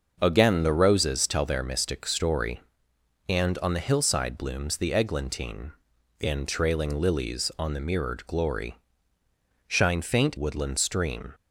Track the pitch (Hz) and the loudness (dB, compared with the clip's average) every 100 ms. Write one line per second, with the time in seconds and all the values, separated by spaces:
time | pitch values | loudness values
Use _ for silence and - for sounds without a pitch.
0 | _ _ 90 82 113 87 80 78 95 101 | _ _ 4 6 6 6 2 6 6 6
1 | 80 67 - 76 67 67 65 65 - 69 | 2 0 -2 -2 0 -2 -4 -4 -4 -6
2 | - - 85 73 57 60 _ _ _ _ | -6 -2 0 0 -2 -6 _ _ _ _
3 | _ _ - 92 90 90 90 85 - 139 | _ _ -2 0 0 0 0 -2 0 0
4 | 139 76 62 62 67 65 73 - 85 85 | 2 0 -2 -6 -6 -6 -6 -4 0 0
5 | 110 76 67 - 62 52 64 - _ _ | 0 -2 -4 -6 -8 -8 -12 -14 _ _
6 | _ _ 80 71 69 - 82 80 76 73 | _ _ -2 -2 -4 0 0 2 0 0
7 | 90 76 60 60 - - 80 71 73 90 | 2 0 -2 -4 -6 -4 -4 -4 -2 -2
8 | 65 62 - 82 82 55 57 - _ _ | -2 -6 -6 -2 -2 -2 -8 -12 _ _
9 | _ _ _ _ _ _ _ - 90 87 | _ _ _ _ _ _ _ 2 4 2
10 | - 120 147 101 73 71 69 65 - 95 | 0 2 2 0 -4 -2 -2 -2 -2 0
11 | 82 58 62 - _ | -2 -4 -12 -18 _